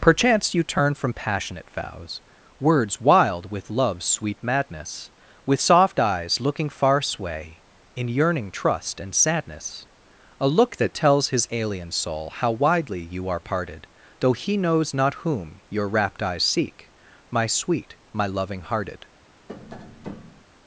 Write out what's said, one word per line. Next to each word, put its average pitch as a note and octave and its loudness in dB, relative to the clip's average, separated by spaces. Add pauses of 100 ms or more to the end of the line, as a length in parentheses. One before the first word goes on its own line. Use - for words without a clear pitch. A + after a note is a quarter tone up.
Perchance G#3 4
you E3+ 2
turn C#3+ 0
from B2 -2
passionate - -6
vows, - -10 (380)
words C3+ 2
wild A2 4
with G2+ -8
love's G#2 0
sweet - 0
madness, A#2 -6 (340)
With C#3 2
soft F3+ 6
eyes F#2 0
looking C#3+ -2
far C#3 2
sway, D#2+ -6 (340)
in B2 -4
yearning C3+ 0
trust - -4
and F#2+ -8
sadness; - -2 (540)
A C#3 2
look G3 4
that - 0
tells C#3+ 4
his B2 0
alien G#2 -4
soul D#2 -6
how A#2 -2
widely C#3 0
you F2+ -6
are F2 -2
parted, F2 -6 (340)
Though B2+ 6
he G3 0
knows E3 2
not C3+ 2
whom F#2 -4
your G#2 -2
rapt G#2 0
eyes F2+ -2
seek, - -4 (360)
my A#2 0
sweet, - -4 (160)
my G#2 0
loving F#2+ -4
hearted. G#2 -4 (1600)